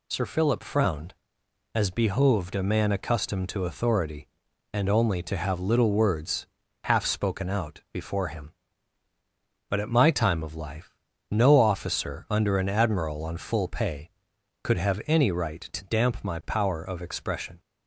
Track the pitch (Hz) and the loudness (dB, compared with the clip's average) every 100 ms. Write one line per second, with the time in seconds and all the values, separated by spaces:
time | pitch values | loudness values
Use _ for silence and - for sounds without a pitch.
0 | _ - 120 156 156 113 - 143 113 76 | _ -6 -2 0 0 0 -2 0 0 -2
1 | 82 - _ _ _ _ _ 113 98 104 | -8 -14 _ _ _ _ _ -2 0 2
2 | 110 95 139 110 90 98 95 110 107 98 | 0 4 4 4 0 -2 2 2 2 0
3 | - 117 - 98 92 98 90 - 123 107 | 0 -2 0 -4 -2 -2 -4 0 0 2
4 | 78 73 - _ _ _ _ 104 95 107 | 0 -6 -12 _ _ _ _ -2 2 4
5 | 117 90 - 92 95 90 92 120 113 101 | 2 0 -2 -2 -2 -2 2 2 4 4
6 | 110 78 82 - - _ _ _ - 113 | 2 0 -4 -8 -10 _ _ _ 2 2
7 | - - 98 - 90 98 78 - _ 95 | 2 -2 -2 -2 -4 -2 -4 -10 _ -10
8 | - 98 87 78 73 _ _ _ _ _ | -4 -4 -2 -6 -12 _ _ _ _ _
9 | _ _ _ _ _ _ _ 101 107 117 | _ _ _ _ _ _ _ -4 0 4
10 | 147 147 101 82 80 80 76 76 - _ | 4 4 2 0 -4 -6 -8 -10 -16 _
11 | _ _ _ 107 127 143 110 98 92 - | _ _ _ 4 6 6 6 2 -4 -4
12 | 71 71 - 107 104 98 95 101 117 101 | -6 -8 -4 0 2 2 2 2 2 2
13 | 80 76 78 87 - 110 92 - 101 73 | 0 -2 -4 -6 -2 -2 -2 -2 -2 -4
14 | 78 _ _ _ _ _ - 98 101 95 | -12 _ _ _ _ _ -2 0 0 -2
15 | - 160 120 87 80 78 - - - 110 | 0 2 2 2 -2 -6 -12 -14 -4 0
16 | 123 - 95 82 - 110 101 82 - 87 | 0 -2 -4 -6 -4 0 0 -2 -6 -6
17 | 87 - - 85 - 87 _ _ | -8 -8 -4 -6 -6 -14 _ _